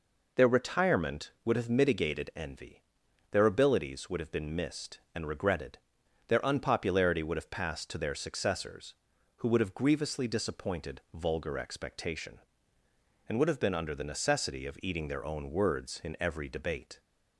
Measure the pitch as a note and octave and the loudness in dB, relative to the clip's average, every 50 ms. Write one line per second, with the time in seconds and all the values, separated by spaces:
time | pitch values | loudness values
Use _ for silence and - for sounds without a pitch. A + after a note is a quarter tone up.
0 | _ _ _ _ _ _ _ - C3 A#2+ A#2+ B2 - - - F3 F#3 F#3+ D3+ G2 | _ _ _ _ _ _ _ 6 8 8 8 4 2 2 0 2 4 4 4 4
1 | D#2+ C#2 C#2 - - - _ _ _ A2+ A#2 A#2+ A#2 A#2 A#2+ B2 C#3 C#3 A#2 F2 | 2 0 -4 -6 -12 -14 _ _ _ 0 0 0 2 2 4 4 6 4 4 2
2 | E2+ D2+ D2 C#2+ C2+ - _ E2 D#2+ C#2+ C2+ - - - - _ _ _ _ _ | 0 0 0 -4 -6 -8 _ -10 -10 -10 -10 -14 -16 -18 -20 _ _ _ _ _
3 | _ _ _ _ _ _ - G2+ G#2+ A2 F#2+ A2+ C3+ C#3+ B2+ F#2+ D2 C2+ C2+ - | _ _ _ _ _ _ 4 6 6 6 6 6 6 6 6 4 2 -2 -8 -10
4 | - - F#2 D#2+ D#2+ - - D#2+ D#2 D2+ D#2 E2+ E2+ - - - - - - - | -8 -4 -4 -4 -4 -4 -4 -4 -4 -2 -2 -2 -4 -4 -6 -12 -14 -14 -16 -20
5 | _ _ _ F2 D#2+ D2+ D#2 D2 - G2 F#2 E2 - - - _ _ _ _ _ | _ _ _ -8 -6 -6 -6 0 2 2 2 2 -2 -12 -14 _ _ _ _ _
6 | _ _ _ _ _ - A2+ A2+ - C3+ C#3 C3+ - C#3+ A#2+ - - G2 F2+ F#2+ | _ _ _ _ _ 0 2 2 2 2 0 0 2 2 0 2 2 2 4 4
7 | F#2 F2 E2+ E2 D#2 D#2 E2 D#2+ - _ - - F#2 E2 D#2 - - _ - E2+ | 4 4 2 0 -2 -2 -2 -4 -4 _ -6 -4 -4 -4 -4 -6 -10 _ -6 -4
8 | D#2 D2 C#2 - - E2 - - - G#2 F2+ - - - - F2+ - - - _ | -4 -4 -4 -4 -8 -8 -8 -2 0 0 0 0 -6 -12 -12 -14 -18 -18 -20 _
9 | _ _ _ _ _ _ _ _ - A#2+ A2+ A2+ A2+ G2 - - B2 C#3+ D3+ D3 | _ _ _ _ _ _ _ _ 0 4 4 4 4 2 0 0 4 4 4 4
10 | D3+ - - - C3 A#2 A#2 A2 - - - - - - F2+ E2 - C#2+ C2+ - | 2 -4 -4 -4 -4 -2 -2 -2 -4 -4 -8 -6 -4 -4 -4 -4 -6 -10 -12 -12
11 | _ _ - E2 E2 E2 D#2+ D#2+ D2+ D#2 C#2 C2 B1+ - - - - C#2 _ - | _ _ -10 -2 0 0 0 0 -2 -4 -6 -6 -6 -8 -10 -10 -10 -10 _ -6
12 | - F2 D#2+ - - - G#1+ - _ _ _ _ _ _ _ _ _ _ _ _ | -6 -6 -6 -6 -10 -12 -14 -18 _ _ _ _ _ _ _ _ _ _ _ _
13 | _ _ _ _ _ - G#2+ A2+ D3+ E3 D3+ - - G2+ F#2 E2 E2+ D#2 D2+ C#2 | _ _ _ _ _ -4 0 2 2 2 2 0 0 0 0 0 -2 -4 -4 -6
14 | C#2 D2 D2+ - - - D3 C#3 - - C2+ C2 C2 C#2 C#2 - - F#2 F2 E2 | -6 -6 -6 -2 2 2 2 2 0 -6 -6 -6 -8 -8 -10 -6 -6 -4 -2 -2
15 | D#2 C#2 C#2+ C#2 A#1 D2+ D#2 D2+ C#2+ C#2 D2 F#2 G#2 F#2 D2 C2 - - - - | -4 -4 -6 -6 -4 -4 -6 -4 -6 -4 0 2 2 2 2 0 -4 -10 -12 -8
16 | - E2+ D#2 - F2+ F2 D2+ D#2 C#2+ C#2 - C#2 - F2 D#2+ C2 - _ - _ | -8 -8 -6 -2 -2 -2 -2 -4 -8 -8 -8 -6 -4 -4 -4 -4 -8 _ -20 _
17 | _ _ _ _ _ _ _ | _ _ _ _ _ _ _